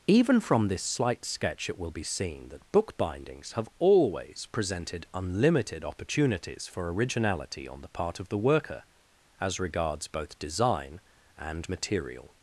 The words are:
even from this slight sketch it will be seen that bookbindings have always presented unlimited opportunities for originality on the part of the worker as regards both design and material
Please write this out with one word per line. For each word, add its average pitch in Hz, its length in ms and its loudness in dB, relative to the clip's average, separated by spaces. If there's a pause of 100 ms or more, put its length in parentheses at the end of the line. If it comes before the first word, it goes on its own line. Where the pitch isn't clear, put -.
even 240 320 8
from 117 280 4
this 95 160 -2
slight 120 400 0
sketch - 460 -4
it - 80 -6
will 82 140 -6
be 78 120 -8
seen 73 460 -6
that - 220 -16
bookbindings 71 800 0
have 110 160 -4 (100)
always 139 720 4
presented 87 640 -4
unlimited 95 720 0
opportunities 92 880 -2
for 85 200 -4
originality 95 760 -2
on 67 140 -12
the 69 60 -14
part 85 320 -4
of 95 100 -8
the 107 80 -2
worker 131 460 0 (560)
as 95 200 -2
regards 80 480 -2
both - 320 -8
design 78 600 0 (380)
and 78 320 -6
material 69 760 -4